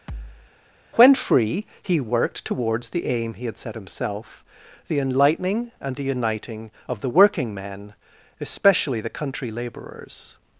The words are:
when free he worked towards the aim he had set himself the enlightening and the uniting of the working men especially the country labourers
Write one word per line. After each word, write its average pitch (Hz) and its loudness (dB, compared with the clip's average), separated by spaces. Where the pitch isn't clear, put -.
when 262 10
free 131 2
he 175 2
worked 120 0
towards 120 -2
the - -4
aim 117 -2
he 104 -8
had 107 -6
set 110 -8
himself 107 -6
the 151 0
enlightening 160 2
and 139 -4
the 139 -6
uniting 113 -4
of 117 -4
the 131 -2
working 135 4
men 98 -10
especially 147 0
the 110 -6
country 131 -6
labourers - -10